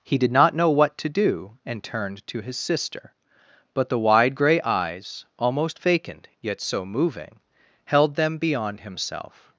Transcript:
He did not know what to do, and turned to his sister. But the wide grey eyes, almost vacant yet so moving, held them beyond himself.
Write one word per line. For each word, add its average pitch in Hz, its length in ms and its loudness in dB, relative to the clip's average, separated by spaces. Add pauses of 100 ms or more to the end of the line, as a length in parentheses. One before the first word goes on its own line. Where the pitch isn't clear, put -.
He - 140 0
did 123 140 4
not 143 240 6
know 165 160 2
what 147 260 2
to - 120 -6
do, 113 540 -2
and 117 200 -8
turned 98 420 -8
to 117 160 -8
his 120 160 -10
sister. - 560 -6 (640)
But 131 140 0
the 123 100 0
wide 113 340 6
grey 147 280 2
eyes, 92 640 -4 (120)
almost 139 420 -2
vacant 170 500 -2 (120)
yet 104 220 -6
so 95 240 -4
moving, 113 540 -4 (440)
held 147 320 2
them 156 220 0
beyond 120 420 -2
himself. - 680 -10 (120)